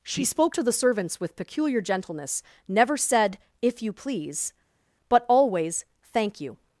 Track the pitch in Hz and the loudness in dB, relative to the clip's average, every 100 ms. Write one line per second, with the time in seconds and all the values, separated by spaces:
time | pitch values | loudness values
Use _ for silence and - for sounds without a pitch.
0 | - 277 262 - 320 - 240 - 254 214 | -8 -4 -2 2 0 2 -2 2 2 0
1 | 175 - 175 - 180 - 302 240 190 190 | -4 -6 -8 -8 -10 -4 -2 -2 -2 -4
2 | 190 156 147 - _ _ - 196 247 294 | -4 -10 -8 -10 _ _ -2 2 4 2
3 | - 233 208 185 _ _ 240 240 220 - | 2 2 2 -2 _ _ -4 -2 -10 -8
4 | 269 226 147 151 - _ _ _ _ _ | -6 -6 -6 -8 -10 _ _ _ _ _
5 | _ 240 240 247 277 180 160 175 - _ | _ 2 6 4 4 2 -2 -6 -10 _
6 | _ 233 208 - 139 104 _ _ | _ -2 -2 -4 -12 -12 _ _